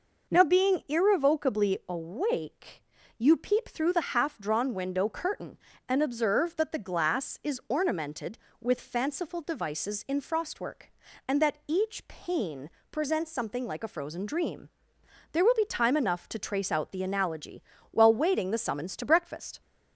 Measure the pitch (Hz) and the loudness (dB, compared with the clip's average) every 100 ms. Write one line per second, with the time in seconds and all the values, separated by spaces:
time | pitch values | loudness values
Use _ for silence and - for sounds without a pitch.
0 | _ _ _ 339 311 370 392 370 - 311 | _ _ _ 4 6 6 4 2 0 2
1 | 392 381 277 302 214 202 208 190 - 175 | 4 4 4 4 0 2 0 0 -4 -8
2 | 165 208 427 190 156 _ - - _ _ | -6 -4 -2 -2 -4 _ -20 -20 _ _
3 | - _ 240 320 - 415 - - 320 359 | -20 _ 4 4 2 0 0 -2 0 0
4 | - 240 294 - 196 220 262 190 185 185 | 0 0 0 -4 -2 0 0 -2 -2 0
5 | 208 - 359 403 165 - - - - 269 | -2 0 -4 -2 -8 -12 -20 -20 -2 0
6 | 294 233 220 233 339 - 311 302 190 175 | 0 0 2 2 0 -2 -2 -2 -4 0
7 | 156 214 - - 302 254 _ 285 381 180 | 2 0 -4 -6 -6 -6 _ 0 0 0
8 | 147 151 156 226 _ _ 240 247 - 240 | -4 -6 -8 -10 _ _ 0 0 0 -2
9 | 269 - 349 339 311 269 160 151 - 208 | -2 -4 -6 -6 -4 -4 -4 -4 -6 -6
10 | - 277 - 320 330 - 175 - - _ | -4 -4 -2 -4 -4 -8 -10 -10 -20 _
11 | - - - 277 302 - - 330 440 - | -20 -14 -2 2 2 0 -2 0 0 -4
12 | - - - 349 185 139 143 _ _ 302 | -16 -14 -4 -2 -2 -4 -12 _ _ -4
13 | 277 311 330 - 220 247 240 160 214 - | -2 -2 -2 -6 -4 -4 -4 -6 -6 -6
14 | 143 170 202 311 277 143 - _ _ _ | -6 -6 -4 -2 -4 -6 -14 _ _ _
15 | _ - - 320 381 494 415 - 240 294 | _ -20 -6 2 4 4 0 0 2 2
16 | 220 180 - 214 - 196 196 156 - 185 | 0 -2 -4 -10 -4 -4 -2 -2 -2 -4
17 | 185 196 185 160 117 - _ - - - | -4 -2 -2 -4 -10 -16 _ -20 -4 6
18 | 220 226 330 311 185 220 - 147 175 - | 6 6 2 2 0 -2 -2 -4 -4 -6
19 | 214 - - - - - _ _ _ | 2 2 2 -12 -12 -16 _ _ _